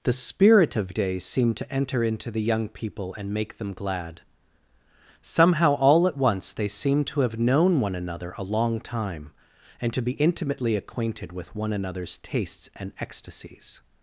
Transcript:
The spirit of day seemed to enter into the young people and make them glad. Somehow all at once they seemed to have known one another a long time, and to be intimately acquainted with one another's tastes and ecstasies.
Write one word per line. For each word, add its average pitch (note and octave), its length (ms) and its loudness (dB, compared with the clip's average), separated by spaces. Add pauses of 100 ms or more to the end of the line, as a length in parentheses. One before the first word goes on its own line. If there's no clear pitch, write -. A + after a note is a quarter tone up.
The B2 100 2
spirit G3 600 6
of F#2+ 200 -2
day F#2+ 260 0
seemed A#2 380 2
to - 160 -8
enter C3 320 0
into A2 260 -2
the A2 100 -2
young A2 280 0
people G2 460 -8
and G2+ 180 -6
make G#2+ 240 -4
them G2+ 160 -6
glad. F2+ 480 -4 (1000)
Somehow E3 540 4
all D3 320 6
at E3 100 -2
once A2 360 0
they G#2 160 -2
seemed C#3 380 0
to - 140 -2
have A2+ 160 0
known C#3 440 4
one G2 160 0
another F2 400 -6
a - 60 -6
long A2 360 0
time, F#2 540 -6 (480)
and A#2+ 120 -2
to B2+ 80 -2
be A#2+ 120 -2
intimately C#3 640 0
acquainted G#2+ 560 -6
with F2 200 -10
one G#2+ 200 -2
another's F#2 460 -4
tastes - 580 -6
and G2 240 -8
ecstasies. - 800 -10 (220)